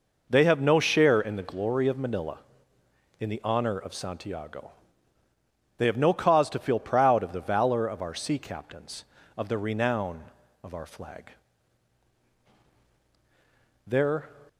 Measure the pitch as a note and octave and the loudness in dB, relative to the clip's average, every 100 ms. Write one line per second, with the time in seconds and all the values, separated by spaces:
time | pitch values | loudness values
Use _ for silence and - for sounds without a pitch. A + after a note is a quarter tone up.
0 | _ _ _ C3 E3 D3+ C#3 D#3 - D#3 | _ _ _ 4 6 4 4 4 4 4
1 | D#3 A2+ G#2+ G#2 F2 F2+ G#2+ C3 C3 C3 | 6 6 2 -6 -6 -4 -2 0 0 0
2 | B2+ G#2 D#2 - _ _ _ _ _ _ | -4 -4 -4 -10 _ _ _ _ _ _
3 | _ _ A2 A2 G#2+ A#2 A#2 G2 F#2 - | _ _ -6 -4 0 0 0 -4 -8 -10
4 | F#2+ F2+ G#2 E2+ D2+ C#2 - _ _ _ | -10 -10 -10 -10 -10 -14 -16 _ _ _
5 | _ _ _ _ _ _ _ _ A#2+ A2 | _ _ _ _ _ _ _ _ 0 4
6 | D3+ F#3 F3+ D#3+ D3 C3+ - A2+ - B2 | 2 2 4 4 2 -4 -2 -2 2 4
7 | C3+ A#2 F#2 F2+ E2 G#2 B2+ A#2+ A2+ G#2 | 6 4 0 -8 -2 0 2 0 -4 -6
8 | F2+ E2 - C#3+ - D#2+ - E2+ - - | -8 -8 -6 -6 -6 -12 -12 -20 -16 -18
9 | - _ _ - G2+ A2+ G#2+ G#2+ A#2+ A#2 | -18 _ _ -10 -4 -4 -2 0 0 0
10 | F#2+ E2 D#2 _ _ _ F#2+ F2 D2+ - | -4 -8 -18 _ _ _ -14 -12 -14 -14
11 | D#2+ - - - _ _ _ _ _ _ | -16 -16 -20 -20 _ _ _ _ _ _
12 | _ _ _ _ _ _ _ _ _ _ | _ _ _ _ _ _ _ _ _ _
13 | _ _ _ _ _ _ _ _ - B2+ | _ _ _ _ _ _ _ _ -2 0
14 | C#3+ D3+ - - - | 2 -2 -6 -20 -20